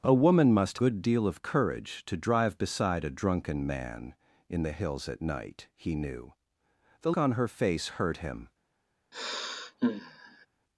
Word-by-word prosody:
A 130 - +8
woman 155 -1 +8
must 100 -3 +3
good 120 -6 +2
deal 115 0 +3
of 95 - -4
courage - - -1
to - - -4
drive 115 -2 +2
beside 85 -3 0
a 75 - -3
drunken 75 -2 -2
man 65 -3 -7 0.3
in 85 -2 -2
the 80 - -2
hills 70 -2 -5
at - - -8
night, 75 -6 -6
he 85 - -5
knew. 65 -5 -6 0.7
The 165 - +1
on 145 -5 +4
her 120 0 +1
face 85 -6 -1
hurt - - -2
him. - - -9
90 Hz, 145 wpm, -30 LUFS, 70-120 Hz, 0.7 s, A